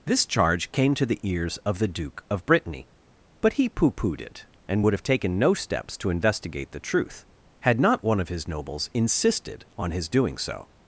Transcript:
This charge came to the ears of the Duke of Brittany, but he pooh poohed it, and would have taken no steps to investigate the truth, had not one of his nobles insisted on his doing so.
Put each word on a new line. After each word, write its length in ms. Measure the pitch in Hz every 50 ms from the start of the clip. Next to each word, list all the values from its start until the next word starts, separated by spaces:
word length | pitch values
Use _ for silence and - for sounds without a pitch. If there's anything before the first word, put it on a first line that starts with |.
| _
This 200 | - 247 262 -
charge 460 | - - 117 90 82 87 90 - -
came 240 | - - 131 139 143
to 100 | - 143
the 140 | 113 117 -
ears 360 | - 98 90 85 85 85 -
of 200 | - _ 104 95
the 100 | 90 110
Duke 380 | 101 82 87 80 69 - - _ _
of 160 | 104 92 -
Brittany, 420 | - 165 170 - - 76 65 - _ _ _ _ _ _ _ _ _ _ _
but 140 | - 220 -
he 160 | - 262 233
pooh 220 | - - 170 135
poohed 280 | - - - 95 73 65
it, 280 | 58 55 - - - _ _ _ _
and 160 | - 92 107
would 120 | 104 107
have 100 | 101 95
taken 360 | - - 135 127 - 92 90 95
no 160 | 120 165 202
steps 420 | - - - - 62 - - -
to 140 | - - 98
investigate 600 | 87 85 80 110 101 - - 85 69 69 67 -
the 80 | - 71
truth, 460 | - - - 175 - - - - - _ _ _ _ - _ _
had 180 | - 127 117 113
not 220 | 151 208 254 -
one 180 | - 110 110 98
of 80 | 90 -
his 180 | 90 82 78
nobles 420 | - 80 76 69 69 71 76 - - -
insisted 720 | 120 110 117 - - - 226 226 - _ - - - - - _
on 140 | - 87 85
his 180 | 80 90 82 -
doing 280 | - 131 127 87 64
so. 320 | - - - 57 50 50 _ _ _ _